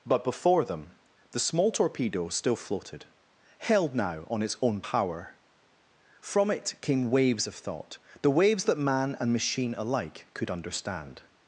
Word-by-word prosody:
But 130 - +2
before 175 +8 +3
them, 75 -3 -9 0.3
the 120 - -3
small 175 - +3
torpedo 110 - 0
still 85 - +1
floated, - - -8 0.5
held 185 - +2
now 85 -9 -2
on 115 -2 -2
its 110 0 -2
own 110 -6 +1
power! - - -3 0.9
From 200 0 +2
it - - -2
came 130 -5 +1
waves 130 -5 +4
of - - -9
thought, - - -10 0.2
the 145 - +5
waves 190 +6 +5
that - - +3
man 135 -1 0
and 120 -1 0
machine 120 +1 0
alike 110 - -4
could - - -4
understand. 85 -4 -6
125 Hz, 150 wpm, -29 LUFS, 100-145 Hz, 0.9 s, the